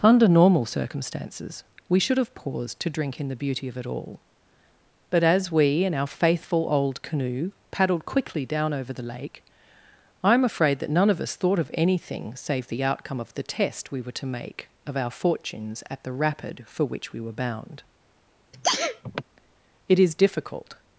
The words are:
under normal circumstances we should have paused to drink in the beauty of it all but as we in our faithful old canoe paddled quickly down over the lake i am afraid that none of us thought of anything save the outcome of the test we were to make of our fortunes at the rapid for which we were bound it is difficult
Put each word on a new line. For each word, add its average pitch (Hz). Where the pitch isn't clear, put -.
under 233
normal 170
circumstances -
we 185
should 254
have 254
paused 131
to -
drink 143
in 143
the 135
beauty 131
of 123
it 123
all -
but 170
as 175
we 151
in 185
our 143
faithful 165
old 139
canoe 135
paddled 185
quickly -
down 151
over 131
the 120
lake 120
i 202
am 262
afraid 143
that -
none 180
of 151
us 131
thought 185
of 143
anything 170
save 131
the 123
outcome 135
of 117
the 139
test -
we 131
were 120
to -
make -
of 139
our 123
fortunes 110
at -
the 127
rapid 135
for -
which 127
we 117
were 113
bound 123
it 180
is 180
difficult -